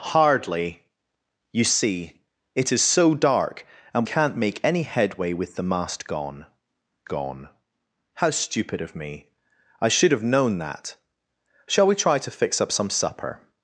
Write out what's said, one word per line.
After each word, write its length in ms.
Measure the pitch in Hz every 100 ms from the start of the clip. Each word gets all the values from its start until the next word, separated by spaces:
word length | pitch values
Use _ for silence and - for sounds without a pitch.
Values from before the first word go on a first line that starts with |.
| -
"Hardly. 640 | 160 151 131 92 85 85 85 _ _ _ _ _ _ _
You 120 | 113
see 580 | 113 - 113 90 85 _ _ _ _
it 160 | - 127
is 100 | 123
so 320 | - - 170
dark, 540 | 151 147 120 80 - - - -
and 100 | 117
can't 340 | 113 165 147 113
make 260 | 104 -
any 200 | 147 175
headway 500 | 143 123 101 - 87
with 240 | 87 90 -
the 60 |
mast 440 | 92 90 85 - -
gone 380 | 78 71 71 76 _ _ _ _ _ -
gone." 400 | 76 69 65 69 _ _ _ _ _ _ -
"How 120 | 170
stupid 500 | 143 - 113 - 87
of 140 | 82
me! 320 | - 76 73 _ _ _ _ _ _
I 80 | 117
should 240 | - 180
have 100 | 131
known 360 | 113 135 127 92
that. 360 | 76 71 - - _ _ _ _ _ _ -
Shall 220 | - 196
we 80 | 202
try 220 | 175 143
to 120 | -
fix 300 | - 113 -
up 100 | 101
some 200 | - 101
supper?" 500 | - 80 - - - _ _